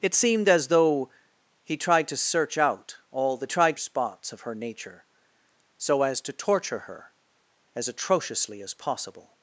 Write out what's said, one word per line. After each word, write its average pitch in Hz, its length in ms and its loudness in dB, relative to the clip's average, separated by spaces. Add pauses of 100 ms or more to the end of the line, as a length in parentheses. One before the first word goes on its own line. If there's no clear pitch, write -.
It 185 120 0
seemed 220 360 4
as 165 180 6
though 156 420 4 (540)
he 160 140 -6
tried 165 320 2
to 139 80 -6
search - 400 -2
out 135 400 0 (140)
all 131 260 -2
the 127 100 -8
tried 165 300 2
spots - 560 -6
of 110 100 -18
her 117 140 -10
nature, 107 500 -12 (720)
so 139 260 2
as 135 200 0
to 143 100 -10
torture 175 480 0
her - 320 -18 (640)
as 120 140 -4
atrociously 117 720 -4
as 98 140 -14
possible. - 680 -8